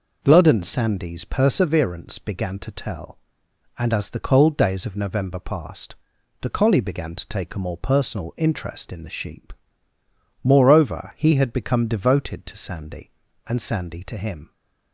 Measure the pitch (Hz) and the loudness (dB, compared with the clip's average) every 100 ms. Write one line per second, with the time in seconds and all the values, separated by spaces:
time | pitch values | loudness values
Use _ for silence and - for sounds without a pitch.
0 | _ _ 127 165 165 113 87 - 113 98 | _ _ 6 6 6 4 0 0 0 -2
1 | 87 85 - - 135 - 165 160 107 87 | -6 -8 -6 0 2 2 2 2 0 -4
2 | - - - 90 98 95 - - - 82 | -8 -8 -8 -6 -6 -6 -8 -8 -8 -10
3 | - - _ _ _ _ _ - 117 110 | -12 -18 _ _ _ _ _ -4 0 0
4 | - 107 - 131 156 147 101 95 110 98 | -2 -4 2 4 4 4 0 0 -6 -4
5 | 101 101 95 90 - 95 78 - - - | -4 -2 -4 -6 -6 -8 -8 -12 -14 -16
6 | _ _ _ _ 120 - 220 170 95 87 | _ _ _ _ -6 2 4 4 0 -6
7 | 82 87 - 101 87 98 92 85 - 139 | -8 -8 -6 -6 -4 -6 -6 -4 0 2
8 | 135 104 82 - 160 156 - - - 85 | 2 -4 -8 -2 -2 0 -6 -8 -10 -10
9 | 80 - 85 78 _ - _ _ _ _ | -10 -10 -10 -12 _ -20 _ _ _ _
10 | _ _ _ _ 127 139 127 156 127 82 | _ _ _ _ 4 6 8 6 6 -4
11 | - - 156 139 131 120 - 123 113 110 | -10 0 2 4 2 -2 -2 0 0 0
12 | 117 143 - 82 - - - 85 78 71 | 2 2 0 -12 -10 -6 -6 -6 -10 -14
13 | - _ _ _ - 120 - 98 87 82 | -16 _ _ _ -6 -2 0 -2 -4 -10
14 | - 104 104 82 73 _ _ _ _ | -10 -8 -8 -8 -14 _ _ _ _